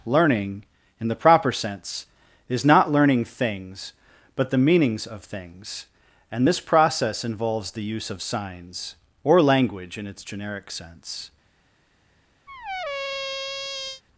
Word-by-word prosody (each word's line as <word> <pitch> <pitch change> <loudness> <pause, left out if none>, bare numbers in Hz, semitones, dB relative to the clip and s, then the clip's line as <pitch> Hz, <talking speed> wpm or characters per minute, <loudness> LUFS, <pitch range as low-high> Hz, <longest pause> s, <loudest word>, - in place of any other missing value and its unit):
Learning, 115 -8 +2 0.4
in 115 0 -3
the 115 - -2
proper 160 -3 +6
sense, 100 -6 -6 0.4
is 125 +1 -2
not 150 +1 +7
learning 145 -4 +5
things, 95 -6 -6 0.4
but 135 -1 -1
the 135 - 0
meanings 135 -6 +4
of 110 -3 -14
things, 90 0 -12 0.5
and 120 +3 +2
this 175 - +3
process 160 -8 +2
involves 110 -3 -4
the 110 - -8
use 110 +1 -6
of 100 -5 -8
signs, 90 -6 -8 0.3
or 170 +4 +7
language 110 -11 +2
in 105 -1 -9
its 100 - -13
generic 100 -1 -10
sense. 85 -2 -10
110 Hz, 120 wpm, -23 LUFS, 100-135 Hz, 0.5 s, not